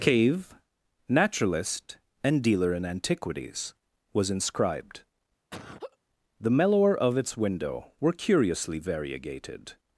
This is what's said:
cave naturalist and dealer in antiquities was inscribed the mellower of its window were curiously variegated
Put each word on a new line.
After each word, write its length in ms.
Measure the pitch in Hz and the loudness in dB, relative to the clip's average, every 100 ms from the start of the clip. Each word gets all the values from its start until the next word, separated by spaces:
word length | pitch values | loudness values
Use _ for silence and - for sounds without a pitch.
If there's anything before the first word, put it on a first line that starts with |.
cave 540 | - 120 117 180 - - _ _ _ _ - | 4 6 4 2 -8 -20 _ _ _ _ 0
naturalist 880 | 135 208 - 101 82 90 - - - _ _ | 2 2 0 0 0 -4 -8 -12 -20 _ _
and 180 | 135 147 | 0 2
dealer 320 | 117 98 90 | 4 4 2
in 120 | 87 | 0
antiquities 880 | 90 90 - 175 90 71 62 - - _ _ _ _ | -4 -6 -4 -4 -4 -8 -8 -12 -12 _ _ _ _
was 180 | 107 98 | -2 0
inscribed 720 | 95 - - 98 76 - - _ _ _ _ _ - - - - _ _ _ _ _ | -2 -4 0 -2 -2 -10 -20 _ _ _ _ _ -16 -16 -16 -18 _ _ _ _ _
the 80 | 113 | 0
mellower 480 | 131 190 202 202 196 | 4 4 4 4 4
of 180 | 123 127 | 2 0
its 220 | 127 - | -4 -2
window 540 | 104 90 73 62 - _ | -2 -2 -6 -8 -12 _
were 120 | 151 | -2
curiously 680 | 170 - 180 101 80 - 80 | -2 2 4 4 0 -4 -6
variegated 920 | 85 80 71 65 69 67 - 55 50 - _ | -4 -4 -6 -8 -10 -12 -12 -16 -16 -20 _